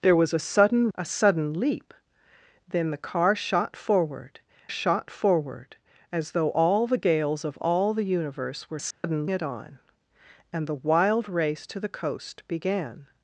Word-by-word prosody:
There 185 -2 +7
was 165 -1 +4
a 165 - +3
sudden 210 +8 +4
a 180 - -5
sudden 160 -5 +2
leap; 260 - -2 0.7
then 170 -3 -1
the 145 - -5
car 180 +6 +2
shot 180 -4 -1
forward 170 -10 -1 0.3
shot - - 0
forward 145 -10 -1 0.3
as 160 -2 -4
though 160 -3 +1
all 180 +8 +3
the 250 +1 +1
gales 155 -4 +1
of 150 -3 -5
all 185 +6 +1
the 220 -1 0
universe 150 -7 -4
were 155 - -7
sudden 155 0 -4
it 185 -3 -1
on, 125 -7 -8 0.7
and 165 -2 -3
the 155 - -3
wild 185 - +2
race 155 -4 -1
to 200 - -8
the 210 - -4
coast - - -7
began. 170 -3 -4
170 Hz, 160 wpm, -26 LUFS, 155-195 Hz, 0.7 s, There